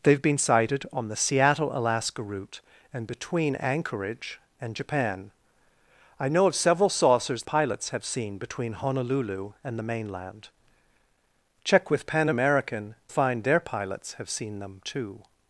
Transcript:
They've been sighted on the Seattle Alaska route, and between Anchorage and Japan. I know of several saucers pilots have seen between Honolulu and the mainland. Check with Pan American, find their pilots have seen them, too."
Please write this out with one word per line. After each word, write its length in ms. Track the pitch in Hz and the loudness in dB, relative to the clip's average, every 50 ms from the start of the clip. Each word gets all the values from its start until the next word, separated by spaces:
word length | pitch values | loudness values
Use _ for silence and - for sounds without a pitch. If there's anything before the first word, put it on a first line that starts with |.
| - | 8
They've 180 | 143 147 139 | 6 6 6
been 180 | - 156 143 139 | 4 0 0 2
sighted 460 | - - 127 113 113 107 139 139 - - | 2 4 4 4 4 4 -2 -4 -4 -6
on 180 | - 135 117 107 | -6 -6 -4 -4
the 60 | 107 | -4
Seattle 640 | - - - 143 135 135 143 147 160 156 139 - | -2 -2 0 4 4 4 4 4 2 -2 -2 -2
Alaska 460 | 139 117 113 113 113 - - - - 110 | -2 0 0 0 0 -2 -4 -6 -6 -8
route, 380 | 101 101 95 98 - - - _ _ - _ _ _ - | -6 -6 -8 -8 -10 -16 -20 _ _ -20 _ _ _ -10
and 120 | 123 113 | -10 -8
between 500 | 107 120 _ - - - 170 160 147 135 | -8 -10 _ -8 -4 -2 0 2 0 0
Anchorage 800 | - - 127 135 160 165 - - 101 98 101 117 - - - - - _ _ _ _ | 0 -2 -2 -2 -2 -2 -4 -4 -4 -4 -4 -6 -8 -12 -14 -14 -16 _ _ _ _
and 160 | 123 117 107 | -10 -8 -8
Japan. 560 | - - - 151 143 120 107 95 92 98 98 _ _ _ _ _ _ _ _ _ _ _ _ _ _ _ _ _ _ | -8 -6 -2 0 0 0 0 -2 -6 -10 -16 _ _ _ _ _ _ _ _ _ _ _ _ _ _ _ _ _ _
I 80 | 139 | -2
know 200 | 139 151 175 196 | 2 4 4 4
of 80 | 185 - | 4 4
several 340 | - - 175 175 170 202 190 | 4 4 4 6 6 4 2
saucers 540 | - - 165 139 123 117 - - 127 117 - | 4 4 6 6 6 6 4 -2 -4 -6 -4
pilots 440 | - - 151 151 123 101 - - - | 0 2 2 2 2 0 -4 -6 -6
have 140 | - 113 - | -6 -6 -6
seen 320 | - - 135 113 104 101 | -6 -6 -4 -4 -6 -6
between 360 | 92 120 - - - 120 117 | -8 -10 -10 -6 -6 -6 -6
Honolulu 800 | 107 98 117 135 131 135 123 120 135 139 123 101 95 95 98 104 101 _ | -6 -4 -4 -2 -2 -2 -2 0 -2 -2 -2 -2 -4 -6 -8 -10 -12 _
and 160 | - 139 117 110 | -10 -8 -6 -6
the 40 | |
mainland. 680 | 110 113 117 113 110 104 95 90 92 92 95 110 - - _ _ _ _ _ _ _ _ _ _ _ _ _ _ _ _ _ _ _ _ _ _ | -4 -4 -4 -6 -6 -8 -8 -8 -10 -10 -14 -16 -20 -20 _ _ _ _ _ _ _ _ _ _ _ _ _ _ _ _ _ _ _ _ _ _
Check 280 | _ - 202 185 - - | _ 4 4 4 4 4
with 160 | 156 139 - | -2 -2 -2
Pan 220 | - - 156 156 151 | -2 0 2 2 2
American, 680 | 156 117 131 143 143 139 - - 123 107 104 104 113 _ _ | 2 2 4 4 4 2 0 -2 -8 -8 -8 -10 -14 _ _
find 380 | - - 156 135 131 123 113 104 | -4 0 2 2 2 0 0 0
their 160 | 127 151 170 | 2 2 2
pilots 540 | 165 - - 107 101 95 104 - - - - | 0 -2 -6 -6 -4 -6 -6 -10 -10 -14 -12
have 160 | - 107 - | -12 -10 -8
seen 300 | - - 120 107 104 101 | -8 -8 -6 -8 -8 -10
them, 200 | 98 98 95 95 _ | -10 -12 -14 -14 _
too." 360 | - - 143 120 101 98 104 - _ _ _ _ | -8 -6 -6 -6 -6 -10 -14 -18 _ _ _ _